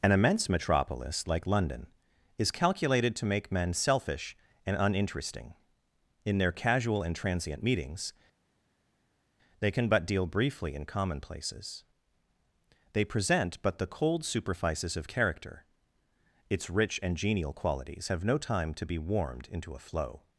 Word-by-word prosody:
An 100 - +8
immense 195 - +6
metropolis, 85 -4 +1
like 80 0 -1
London, 90 -9 0 0.5
is 110 - +4
calculated 130 - +3
to - - -3
make 100 -1 0
men 90 -2 +1
selfish 85 - +1 0.3
and 95 - 0
uninteresting. 100 0 -1 0.7
In 100 -1 +2
their 90 -2 +4
casual 115 -2 +2
and 85 0 -3
transient 85 -4 -3
meetings, 100 - -1 1.5
they 105 -1 +2
can 120 0 +1
but 110 0 +5
deal 95 -3 +1
briefly 100 - -1
in 75 +1 -8
commonplaces. 90 -7 -5 1.1
They 105 - +3
present 100 -4 +2
but - - 0
the - - -1
cold 160 +2 +1
superfices 90 - -1
of - - -7
character - - -1 0.8
its - - -2
rich 105 +4 +2
and 90 -2 -1
genial 95 -6 0
qualities 65 -2 -4
have 95 -2 -2
no 125 +7 +3
time 85 - -2
to - - -6
be 85 0 -4
warmed 80 - -3
into - - -8
a - - -12
flow. - - -6
100 Hz, 140 wpm, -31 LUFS, 85-110 Hz, 1.5 s, An